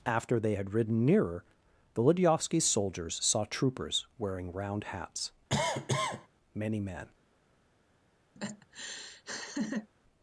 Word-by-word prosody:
After 120 0 +1
they 110 -1 +1
had 100 0 -6
ridden 115 +1 +2
nearer, 140 - +4 0.5
Volodyovski's 160 +4 +5
soldiers 90 -4 +1
saw 105 -3 +5
troopers 130 +3 -1
wearing 95 -3 -5
round 100 +2 -5
hats, - - -6 1.2
many 110 0 -3
men. 95 -3 -8
110 Hz, 80 wpm, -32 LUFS, 100-125 Hz, 1.2 s, Volodyovski's